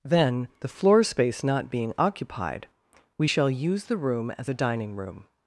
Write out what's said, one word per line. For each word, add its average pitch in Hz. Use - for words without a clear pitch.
Then, 131
the 135
floor 202
space 123
not 135
being 117
occupied, 127
we 156
shall 143
use 165
the 233
room 120
as 123
a 139
dining 117
room. 95